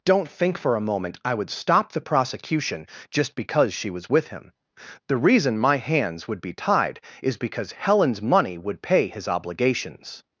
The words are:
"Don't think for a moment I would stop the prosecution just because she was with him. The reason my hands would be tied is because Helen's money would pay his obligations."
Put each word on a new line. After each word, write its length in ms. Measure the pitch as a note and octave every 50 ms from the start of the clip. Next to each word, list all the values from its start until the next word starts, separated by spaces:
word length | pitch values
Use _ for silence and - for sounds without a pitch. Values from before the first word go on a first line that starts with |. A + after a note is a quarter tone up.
| _
"Don't 240 | - F#3 G3 E3+
think 300 | D3 - - F3+ F#3 F3
for 180 | - - C#3 A#2
a 60 | G#2+
moment 380 | G#2+ G#2+ G#2 G2 F#2 F2 F2 - -
I 120 | B2+ B2
would 160 | G#2+ G2+ E2+
stop 400 | - - - - E3+ F#3+ G#3+ -
the 100 | - D#3
prosecution 880 | - - D#3 C#3 B2+ - - - - - D#3 D#3 C3+ - F#2 D#2+ D#2+ - - - - _
just 240 | - - C3+ - _
because 360 | - - - - D3+ C#3 G#2+ -
she 180 | - - G#2
was 180 | F2+ F2+ E2+ -
with 200 | B2+ D#3+ D3+ -
him. 220 | G#2 D#2 - - _ _ _ _ _ - - - - - _
The 100 | - C#3
reason 420 | A#2+ A#2+ - C4 A3 C#3+ C3 A2+ G#2+
my 180 | A#2 C3+ C#3+
hands 500 | C3+ - C#3 D#3+ D3+ A2+ F2 E2 E2+ -
would 140 | - G#2+ F#2
be 120 | - F2+ F2
tied 460 | - - G3 G3+ D#3 G#2 D2 C2 - - - - -
is 160 | - C3 B2+
because 360 | - - A2+ - A#2+ G#2 F#2+ -
Helen's 480 | - - F#3+ G#3 G#3 F3 C3+ A2+ G2+
money 360 | G2+ A#2 E3 G3 D3 G2 F2+
would 240 | E2+ F2 G2+ G2 -
pay 260 | - - F#3 F3 B2
his 200 | F#2 - G#2+ F#2+
obligations." 960 | G2+ F2 F2+ F2 F2 F2 - B2 C3 B2 - - E2+ D2 - - - - - _ _ _ _